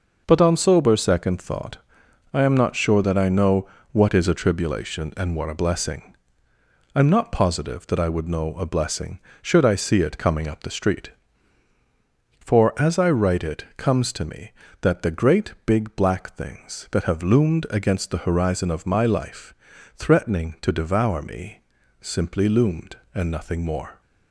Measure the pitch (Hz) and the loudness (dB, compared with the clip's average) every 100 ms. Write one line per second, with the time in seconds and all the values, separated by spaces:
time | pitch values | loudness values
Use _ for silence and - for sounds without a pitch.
0 | _ _ - 160 170 165 - 180 135 110 | _ _ 2 4 4 4 4 4 4 2
1 | - 87 95 90 - - - - _ _ | 2 0 0 -4 -6 -8 -8 -16 _ _
2 | _ _ _ 139 139 135 120 - - 104 | _ _ _ 0 2 2 0 -2 0 2
3 | 98 95 95 95 98 95 - - _ 107 | 2 0 2 2 2 2 -2 -20 _ 0
4 | 104 95 87 85 95 85 82 58 - - | 4 4 2 0 0 0 -4 -6 -8 -8
5 | 78 - 90 80 78 78 85 85 - 80 | -8 -6 -4 -4 -6 -2 -2 -2 -4 -8
6 | - _ _ _ _ _ _ _ _ 143 | -14 _ _ _ _ _ _ _ _ 2
7 | 143 214 - - 92 87 76 76 - 87 | 4 4 0 0 0 0 -6 -10 -4 -2
8 | 85 82 82 82 80 78 85 82 76 - | 0 -2 -4 -4 -4 -6 -4 -2 -2 -6
9 | 80 90 - - - 175 127 98 - 104 | -10 -12 -20 -16 2 4 4 2 2 2
10 | 78 - 90 78 78 - 123 - 107 90 | 2 0 -2 0 -4 -8 -10 -2 -2 -2
11 | - _ _ _ _ _ _ _ _ _ | -8 _ _ _ _ _ _ _ _ _
12 | _ _ _ _ - 117 110 - 151 165 | _ _ _ _ 2 4 4 2 0 2
13 | 180 127 98 90 82 76 - - - 127 | 2 2 2 2 -2 -8 -14 -6 0 0
14 | 123 - 78 - - _ - - 95 87 | 0 -6 -8 -8 -18 _ -20 -2 -2 0
15 | 85 80 120 190 - - - 110 107 - | -4 0 2 2 0 -8 0 0 0 0
16 | 95 92 - - 67 - - - - 104 | 0 0 -8 -12 -12 -12 -16 -18 -4 -4
17 | - 80 87 127 156 160 - 107 101 95 | -2 -2 2 4 4 0 -2 -2 -2 -2
18 | - 95 - 87 92 90 90 80 - 101 | -4 -4 0 0 0 -2 -4 -4 -2 0
19 | 117 98 - - - _ _ - - _ | 0 0 -4 -18 -20 _ _ -20 -20 _
20 | - 160 - 92 80 - - 80 80 98 | 2 2 4 -2 -4 -4 -2 -2 -2 0
21 | 117 82 - 55 - - _ _ _ _ | 0 -2 -8 -12 -14 -18 _ _ _ _
22 | - - 85 98 104 110 113 80 - - | -8 -4 -4 0 2 2 2 -2 -12 -20
23 | _ - 85 78 - 85 82 76 73 - | _ -6 -4 -4 -6 -6 -4 -6 -8 -18
24 | _ _ _ | _ _ _